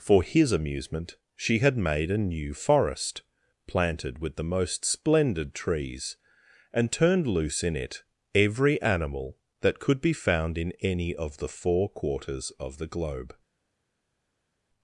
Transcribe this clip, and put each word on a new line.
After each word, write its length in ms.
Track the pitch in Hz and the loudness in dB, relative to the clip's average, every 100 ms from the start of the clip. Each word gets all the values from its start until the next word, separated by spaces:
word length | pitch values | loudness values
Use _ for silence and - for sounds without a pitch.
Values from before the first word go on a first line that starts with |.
For 220 | - 101 | 6 6
his 280 | 85 156 147 | 6 2 4
amusement 640 | 90 76 69 65 78 87 - _ | 2 -2 -6 -6 -8 -8 -16 _
she 240 | - - 113 | -8 -2 2
had 180 | 139 123 | 2 2
made 320 | 85 76 80 | 0 0 0
a 80 | 107 | 0
new 380 | 98 82 73 | 0 -2 -6
forest, 680 | 73 - 147 85 65 - - _ _ _ _ - | -6 2 2 2 -2 -8 -10 _ _ _ _ -4
planted 500 | 95 85 80 69 64 | 0 0 -2 -6 -6
with 180 | 78 | -6
the 80 | - | -4
most 400 | 80 92 90 - | -2 0 0 -2
splendid 720 | - - 156 156 143 82 71 | -4 -2 2 4 4 0 -6
trees, 640 | - - 80 67 64 - - _ _ _ _ _ | -6 -2 -2 -2 -8 -12 -14 _ _ _ _ _
and 180 | 117 117 | 0 0
turned 360 | - 165 190 143 | 2 4 4 2
loose 360 | 87 78 - | 0 0 -2
in 120 | 87 | -2
it 260 | 76 62 - _ _ _ | -2 -6 -12 _ _ _
every 480 | 98 104 110 139 147 | 4 4 4 0 2
animal 560 | - 90 76 71 65 - _ _ | 0 0 0 -4 -8 -12 _ _
that 200 | 98 - | 0 2
could 220 | - 135 | 0 2
be 120 | 170 | 2
found 440 | 156 - 85 82 82 | 0 2 2 0 -2
in 160 | 85 - | -4 -2
any 320 | 95 90 85 | -2 0 -2
of 240 | 73 78 - | -4 -6 -6
the 120 | - | -8
four 380 | - 90 87 98 | -2 2 2 0
quarters 640 | - 76 67 - 67 - - | -2 -4 -4 -6 -8 -8 -10
of 200 | 67 69 | -12 -8
the 80 | 80 | -8
globe. 480 | 87 78 67 64 - _ _ _ _ _ _ _ _ _ _ _ _ _ _ | -4 -6 -6 -10 -16 _ _ _ _ _ _ _ _ _ _ _ _ _ _